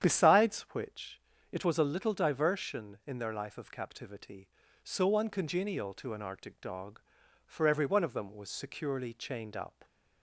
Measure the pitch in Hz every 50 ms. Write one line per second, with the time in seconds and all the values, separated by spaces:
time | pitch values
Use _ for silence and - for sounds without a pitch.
0 | - 185 - - 180 160 175 208 226 214 - - - _ - 123 104 - _ -
1 | - - - _ _ _ _ _ _ _ - 127 - 175 151 160 151 143 147 190
2 | 196 226 202 - - 151 139 127 147 170 202 185 - - - 120 107 104 98 98
3 | _ - 131 123 117 110 110 107 104 104 - - 117 - - - 107 - - -
4 | 123 98 104 98 - - 104 95 95 _ _ _ _ _ _ _ _ - - -
5 | 185 196 208 214 220 214 - 202 175 147 - 175 196 208 196 135 104 98 98 -
6 | - 131 110 104 107 95 95 - - 107 - _ - 117 92 92 95 104 104 -
7 | _ _ _ _ _ _ _ _ _ _ - - 160 151 151 143 151 135 190 202
8 | 180 151 - 120 104 95 104 104 104 - - - - - - - 156 143 135 131
9 | 127 120 117 _ - - 135 117 113 107 101 101 - - _ _ - _ _ _
10 | _ _ _ _